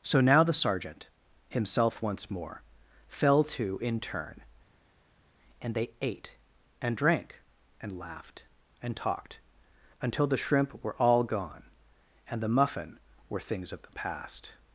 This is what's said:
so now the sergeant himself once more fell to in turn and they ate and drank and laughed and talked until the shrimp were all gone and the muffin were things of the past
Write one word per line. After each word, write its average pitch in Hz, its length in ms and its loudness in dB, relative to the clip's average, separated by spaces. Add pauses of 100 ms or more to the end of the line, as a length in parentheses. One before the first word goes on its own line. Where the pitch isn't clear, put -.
so - 160 4
now 131 240 8
the 165 100 2
sergeant 92 560 -2 (380)
himself 113 560 0
once 104 300 -4
more 85 320 -8 (440)
fell 143 360 4
to 104 380 -4
in 117 180 -2
turn - 440 -8 (1200)
and 117 120 -4
they 113 180 -2 (100)
ate - 340 -6 (460)
and 117 160 0
drank 147 440 0 (380)
and 95 180 -8
laughed 82 460 -14 (380)
and 117 140 -4
talked - 440 -4 (600)
until 127 260 0
the 139 100 0
shrimp 139 460 0
were 107 140 -6
all 120 260 6
gone 101 420 -4 (640)
and 113 120 -4
the 110 80 -2
muffin 120 500 0 (300)
were 98 100 -4
things 92 320 -6
of 90 120 -10
the - 80 -20
past - 640 -10 (180)